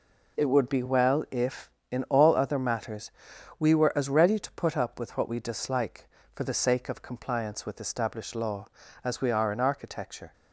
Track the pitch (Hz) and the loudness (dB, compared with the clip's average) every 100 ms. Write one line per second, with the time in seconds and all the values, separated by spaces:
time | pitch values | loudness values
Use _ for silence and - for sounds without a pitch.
0 | _ _ _ - 143 139 127 135 123 131 | _ _ _ -2 4 4 4 -2 2 4
1 | 127 147 - 120 120 - - _ _ 254 | 4 2 0 -2 -2 -4 -18 _ _ -6
2 | - 139 156 101 135 139 127 113 - 107 | 2 6 6 6 0 -2 -2 -2 -4 -10
3 | - _ - - - - 156 156 151 147 | -12 _ -20 -20 -20 0 2 6 4 2
4 | 139 143 180 214 - - 165 151 120 - | 0 4 4 2 -4 -4 -2 0 -4 -4
5 | 117 - - 117 117 110 - 131 113 - | -6 -4 -2 -4 -6 -8 -4 -2 -2 -8
6 | _ _ _ - 135 160 131 127 - 120 | _ _ _ -8 -6 -2 0 0 -2 -10
7 | - 123 - 120 110 104 - - 104 - | -10 -10 -4 -4 -4 -6 -10 -8 -10 -4
8 | 113 113 - 113 113 101 104 _ - - | -4 -4 -8 -6 -4 -6 -10 _ -20 -8
9 | 127 117 127 110 110 107 131 139 - - | -8 -2 0 2 0 0 -2 -2 -10 -10
10 | 98 - 82 _ _ | -12 -12 -18 _ _